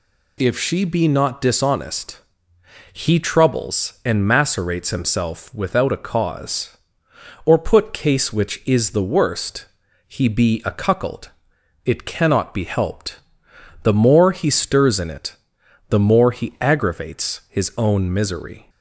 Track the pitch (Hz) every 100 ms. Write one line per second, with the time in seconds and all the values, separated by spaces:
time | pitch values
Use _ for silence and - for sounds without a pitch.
0 | _ _ _ _ 127 - - 175 190 170
1 | 165 139 139 - 127 117 139 123 65 -
2 | - - _ _ _ _ _ - - -
3 | - 165 - 165 160 - 64 - - _
4 | 123 107 98 127 143 - 87 87 - 110
5 | - 101 85 82 - 104 95 120 131 101
6 | - 117 95 - - - - _ _ _
7 | _ - - - - 160 160 220 220 -
8 | 151 135 - 107 101 - - 127 110 104
9 | 95 160 101 87 - - - _ _ _
10 | _ - 127 104 117 110 - - - 185
11 | 87 - - _ _ _ _ _ - 113
12 | - - 165 127 - 101 87 - 95 -
13 | - - _ _ _ - - - 110 104
14 | 117 151 185 180 151 - - 139 139 98
15 | 85 69 - _ _ _ _ _ _ 107
16 | 101 113 123 117 110 _ 131 156 104 80
17 | 80 - - - _ - 92 - 107 101
18 | 92 92 101 85 - - _ _